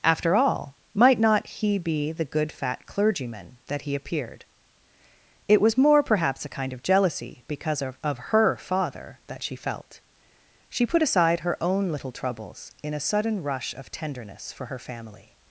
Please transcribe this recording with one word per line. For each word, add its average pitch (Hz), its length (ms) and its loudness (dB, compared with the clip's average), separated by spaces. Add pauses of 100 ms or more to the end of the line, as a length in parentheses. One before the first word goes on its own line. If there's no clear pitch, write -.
After 165 320 2
all 220 400 0 (180)
might 247 260 6
not 220 280 4
he 208 300 -2
be 160 340 -2
the 160 140 -2
good 151 260 -2
fat - 340 -6
clergyman 120 720 -2 (100)
that 143 160 -4
he 139 120 -2
appeared? 135 500 -6 (1000)
It 208 140 6
was 220 160 4
more 294 260 8
perhaps 170 420 0
a - 40 -8
kind 131 240 -6
of 123 100 -12
jealousy 185 640 2
because 151 340 -2
of 131 220 -6
of 143 140 -2
her 214 400 2
father 147 680 -4
that 131 160 -10
she - 120 -6
felt. - 460 -8 (680)
She - 160 2
put 330 160 2
aside 170 400 2
her 165 200 -2
own 190 300 0
little 139 220 -6
troubles 113 680 -8
in 151 120 -6
a 151 60 -4
sudden 208 440 -2
rush 139 300 -4
of - 180 -12
tenderness 127 600 -8
for 123 140 -8
her 127 120 -8
family. 113 560 -14 (160)